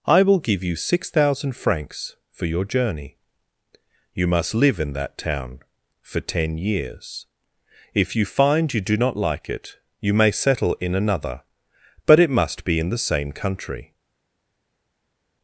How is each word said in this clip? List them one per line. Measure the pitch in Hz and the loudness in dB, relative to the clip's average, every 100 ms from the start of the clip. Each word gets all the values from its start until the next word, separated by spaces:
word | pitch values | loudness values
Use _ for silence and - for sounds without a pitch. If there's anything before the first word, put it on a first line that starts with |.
I | - 170 | 4 4
will | 196 196 | 6 4
give | - 95 | 2 0
you | 92 | 0
six | 82 - 180 - | -4 -2 -2 0
thousand | 160 147 139 139 | 2 2 0 -4
francs | 127 120 80 73 - - _ _ | -2 0 0 -4 -12 -14 _ _
for | - | -6
your | 85 82 | -2 -2
journey. | 98 127 120 78 69 _ _ _ _ _ _ _ _ _ _ | -2 -2 -2 -4 -10 _ _ _ _ _ _ _ _ _ _
You | - | -2
must | 87 85 - | 0 0 0
live | 117 139 90 | 2 2 0
in | 73 | -6
that | 69 69 | -4 -8
town | - 82 73 64 65 _ _ _ _ | -6 -4 -4 -6 -14 _ _ _ _
for | - 85 | -8 -6
ten | - 87 80 80 | -4 -2 -2 -2
years; | 98 98 64 57 - - - _ _ _ _ _ _ | -2 -2 -4 -10 -16 -16 -18 _ _ _ _ _ _
if | 104 92 | -2 0
you | 113 | 0
find | 101 - 139 156 160 | 0 2 4 4 0
you | 117 | -2
do | 95 107 | 0 0
not | 123 | 0
like | - 90 71 - | 0 -2 -4 -6
it, | 57 - - _ _ | -10 -10 -20 _ _
you | 101 | 0
may | 104 107 | 4 2
settle | - - 127 92 - | 2 0 0 0 -2
in | 90 | -2
another, | 92 104 90 71 62 _ _ _ _ _ _ - | 0 0 -2 -4 -10 _ _ _ _ _ _ 6
but | 156 | 8
it | 165 | 8
must | 123 80 - | 2 0 -4
be | - 80 | -2 0
in | 85 | 0
the | 117 | -2
same | - 76 71 | -2 -2 -4
country. | - 98 95 - 62 - _ _ _ _ _ _ _ _ _ _ _ _ _ _ _ | -6 -4 -4 -8 -10 -12 _ _ _ _ _ _ _ _ _ _ _ _ _ _ _